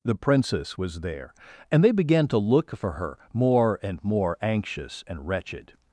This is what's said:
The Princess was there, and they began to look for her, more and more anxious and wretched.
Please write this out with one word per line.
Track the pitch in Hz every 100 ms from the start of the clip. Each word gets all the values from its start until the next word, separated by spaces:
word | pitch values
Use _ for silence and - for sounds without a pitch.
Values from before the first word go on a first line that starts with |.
The | 117
Princess | 107 - 139 123 90 - -
was | 92 80
there, | 85 73 65 _ - - -
and | 151
they | 214
began | 208 151 160 151
to | 117
look | 101 135 -
for | 104 98
her, | 80 82 65 _
more | 113 127 123 113 98
and | 98 90
more | 98 107 90 85
anxious | 110 110 - - 71 - -
and | 82 73
wretched. | 95 - - - _ _